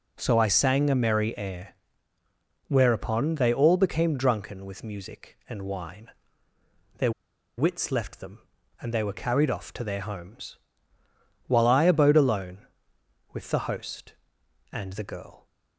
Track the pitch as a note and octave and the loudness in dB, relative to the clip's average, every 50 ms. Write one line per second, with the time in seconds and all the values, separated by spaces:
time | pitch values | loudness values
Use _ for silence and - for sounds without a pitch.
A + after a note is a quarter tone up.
0 | _ _ _ - - - A#2+ A2+ A2 G#2 - - - C3 C3 C#3 D3 D3 C3+ C3 | _ _ _ -6 0 2 2 4 4 2 2 2 2 2 2 2 2 2 2 2
1 | A#2+ A2+ A2 G#2+ G#2+ A2 - - G#2 F#2+ F#2 F2 G2 - _ _ _ _ _ _ | 2 2 2 2 0 -2 -4 -6 -6 -6 -8 -8 -12 -16 _ _ _ _ _ _
2 | _ _ _ _ _ _ _ _ _ _ _ _ _ _ C#3+ C3 C3 B2 A#2 G#2+ | _ _ _ _ _ _ _ _ _ _ _ _ _ _ 2 4 4 4 2 0
3 | - - A2 A2+ C3+ D#3+ E3 C3+ C3 A#2+ A#2+ C3 C#3+ D#3+ F3+ F3+ F#3+ F3 - D#3+ | 0 -2 -2 0 0 -2 0 2 2 2 4 6 6 4 6 4 2 0 2 0
4 | E3+ E3 D3+ B2+ B2+ C3 A2+ G#2+ G2+ - G2+ F#2+ G2 G2 F#2+ - - A2 G#2 G2+ | 0 0 0 2 2 2 2 0 -4 -10 -12 -12 -10 -12 -10 -10 -8 -8 -8 -8
5 | F#2 - G2+ _ - - _ _ _ - A#2+ G2+ F#2+ G2 G2 F#2 F2 E2 - G2+ | -10 -12 -14 _ -20 -20 _ _ _ -12 -10 -8 -6 -6 -6 -6 -6 -8 -12 -16
6 | A#2 - - _ _ _ _ _ _ _ _ _ _ _ _ _ _ _ _ - | -20 -20 -20 _ _ _ _ _ _ _ _ _ _ _ _ _ _ _ _ -2
7 | C3+ A#2+ A2+ _ _ _ _ _ _ _ _ - C3+ F3+ - - - - C3+ B2 | -2 -2 -2 _ _ _ _ _ _ _ _ 0 0 0 0 -2 -6 -2 -2 -2
8 | G#2+ - - - F#2+ F#2 G2 - _ _ _ _ _ _ _ _ - A#2 A2+ A2+ | -4 -4 -12 -14 -14 -14 -14 -18 _ _ _ _ _ _ _ _ -8 -4 -2 -2
9 | G#2+ G#2 G2 - - B2 A#2+ C#3 D3+ C3+ G#2+ F2 - - - - A#2+ G#2+ G2+ G2+ | -2 -2 -4 -4 -4 0 2 2 2 2 0 -4 -6 -14 -10 -8 -6 -4 -4 -4
10 | F#2+ G#2+ G2+ F2+ F2 F#2 A2+ - - - - _ _ _ _ _ _ _ _ _ | -4 -6 -8 -8 -10 -14 -16 -16 -16 -18 -18 _ _ _ _ _ _ _ _ _
11 | _ _ _ _ _ _ _ _ _ - B2+ A#2 A#2 A#2+ B2+ C#3 D#3+ F3+ E3+ C#3+ | _ _ _ _ _ _ _ _ _ 0 2 4 4 6 4 6 6 4 4 6
12 | D3 C#3+ C#3+ D3+ C#3+ B2+ A2 G2 F#2 F2+ F#2 F#2+ - _ _ _ _ _ _ _ | 4 6 6 6 4 4 0 -2 -4 -8 -12 -16 -20 _ _ _ _ _ _ _
13 | _ _ _ _ _ _ - G#2+ - - - C3+ - - G#2+ - - - - - | _ _ _ _ _ _ -10 -10 -4 -4 -4 -2 -2 -4 -6 -6 -6 -12 -14 -14
14 | - - _ _ _ _ _ _ _ _ _ _ _ _ - A2+ G2 F#2+ F#2+ G#2+ | -16 -20 _ _ _ _ _ _ _ _ _ _ _ _ -10 -8 -8 -6 -6 -6
15 | G2 - G2 F2 - - - - _ _ _ _ _ _ _ | -6 -6 -8 -10 -12 -14 -20 -20 _ _ _ _ _ _ _